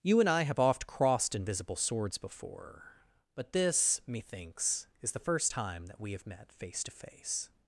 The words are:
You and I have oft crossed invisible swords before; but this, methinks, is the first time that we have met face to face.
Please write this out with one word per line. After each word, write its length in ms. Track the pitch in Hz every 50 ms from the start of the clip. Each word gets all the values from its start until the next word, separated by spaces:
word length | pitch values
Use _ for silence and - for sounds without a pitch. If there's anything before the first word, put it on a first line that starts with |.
| -
You 160 | 180 214 233
and 80 | 220
I 160 | 180 160 170 160
have 140 | 143 160
oft 300 | - 127 131 131 - -
crossed 480 | - - - 139 131 127 117 - - -
invisible 400 | 104 95 107 98 98 101 - 92
swords 420 | - - - 120 113 107 98 -
before; 760 | - - 95 - - - 92 92 - - - - - - - - - _ _ _ _ _ _ _
but 160 | - 123 _
this, 500 | - 185 185 180 170 - - - - - -
methinks, 800 | - 120 113 - - - 92 87 82 - - - - - - - _ _ _
is 120 | - 113
the 80 | - 123
first 340 | - - 170 156 - -
time 360 | - 131 107 95 87 85 85
that 120 | 87 - -
we 140 | 107 101 98
have 120 | 95 -
met 280 | 104 92 90 - - -
face 320 | - 107 90 - - -
to 60 | - -
face. 580 | - - - - - - - - - - - _ _ _